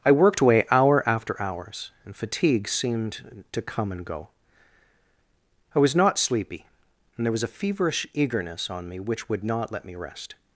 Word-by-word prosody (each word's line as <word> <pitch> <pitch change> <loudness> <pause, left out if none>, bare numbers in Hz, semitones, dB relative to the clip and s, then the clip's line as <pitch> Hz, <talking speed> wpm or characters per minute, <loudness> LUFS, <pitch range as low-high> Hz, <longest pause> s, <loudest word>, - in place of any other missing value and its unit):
I 140 - +7
worked 185 +7 +6
away 120 -4 +6
hour 135 +1 +6
after 115 0 -1
hours, 90 -3 -8
and 100 - -15
fatigue 115 - 0
seemed 115 -4 -4
to - - -4
come 105 -3 -5
and 90 -1 -9
go. - - -10 1.5
I - - +4
was 140 0 +4
not 195 +3 +5
sleepy, 115 -6 -1 0.5
and 115 - -3
there 115 - +1
was 115 0 -2
a - - -1
feverish 195 - -2
eagerness 115 - -2
on 90 -1 -9
me 90 +1 -11
which 115 +4 -6
would 105 -2 -3
not 115 0 -3
let - - -8
me 90 -1 -14
rest. 85 -5 -12
115 Hz, 175 wpm, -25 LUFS, 100-140 Hz, 1.5 s, I